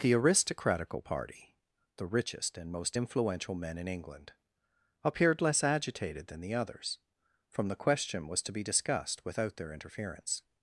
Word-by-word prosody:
The 125 -3 +7
aristocratical 155 +11 +4
party, - - -7 0.4
the - - -6
richest - - -1
and 85 -1 -10
most 85 +6 -2
influential 115 - -1
men 85 -2 -6
in 90 +2 -6
England, 75 -6 -9 0.7
appeared 165 -1 +5
less 155 -2 +6
agitated 125 - -1
than 75 - -12
the 95 +7 -5
others, 120 -1 -3 0.5
from 110 - -2
the 100 - -3
question 145 - +1
was 90 - +2
to - - -6
be 105 - -4
discussed - - +1
without 110 -3 -3
their 80 -2 -8
interference. 75 - -5
100 Hz, 150 wpm, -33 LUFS, 85-125 Hz, 0.7 s, The